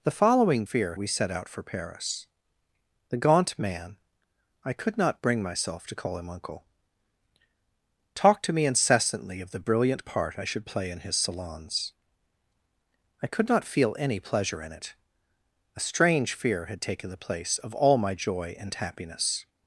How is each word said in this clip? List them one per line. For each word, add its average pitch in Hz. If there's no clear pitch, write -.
The -
following 208
fear 98
we 98
set 95
out 90
for -
Paris. -
The 123
gaunt 156
man 90
(I 131
could -
not 175
bring 120
myself 87
to -
call 90
him 87
uncle) 87
talked 202
to 175
me 160
incessantly 113
of 92
the 95
brilliant 120
part 82
I 95
should -
play 95
in 87
his 98
salons. 82
I 139
could 220
not 233
feel 120
any 135
pleasure 95
in 80
it; -
a -
strange 160
fear 98
had 98
taken 98
the 92
place 90
of 110
all 139
my 101
joy 90
and 101
happiness. -